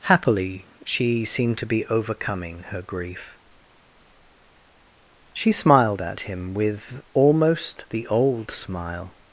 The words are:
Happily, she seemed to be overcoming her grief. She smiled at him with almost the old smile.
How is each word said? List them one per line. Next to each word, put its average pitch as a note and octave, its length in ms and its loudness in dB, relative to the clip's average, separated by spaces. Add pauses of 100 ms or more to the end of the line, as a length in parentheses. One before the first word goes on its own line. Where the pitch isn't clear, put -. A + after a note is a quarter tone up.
Happily, F#2+ 640 2 (160)
she A#2+ 420 0
seemed A#2 340 0
to A#2 60 -4
be A2 200 0
overcoming G2+ 840 -4
her G2 120 -6
grief. F2+ 560 -10 (2000)
She - 200 2
smiled A#2+ 480 4
at F2 200 -6
him F#2 340 -8
with G#2+ 480 -2 (100)
almost D#3+ 800 2
the A2+ 160 -4
old A#2 440 0
smile. F2 640 -8 (180)